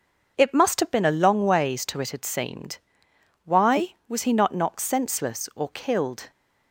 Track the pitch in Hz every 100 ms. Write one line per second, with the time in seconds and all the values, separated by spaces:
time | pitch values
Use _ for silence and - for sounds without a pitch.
0 | _ _ _ - 269 277 370 - 320 233
1 | 165 156 185 208 196 180 143 127 - 139
2 | 131 143 - - 123 - - - _ _
3 | _ _ _ _ - 180 214 277 359 _
4 | _ 233 254 226 202 185 165 - - 262
5 | 247 - 127 110 - - 147 - - 220
6 | 135 123 - _ _ _ _